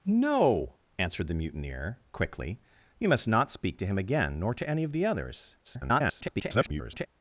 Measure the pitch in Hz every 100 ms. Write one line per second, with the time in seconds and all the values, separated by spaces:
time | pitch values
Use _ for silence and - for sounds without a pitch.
0 | 185 226 285 285 156 92 65 _ _ -
1 | 87 - 85 82 80 76 71 65 69 226
2 | _ - - - 65 - _ _ _ _
3 | 208 131 - 110 139 - 95 - 98 98
4 | 95 147 76 73 101 123 147 156 160 156
5 | 208 143 95 - - - - - - 131
6 | 117 - - - - - - 76 - -
7 | - _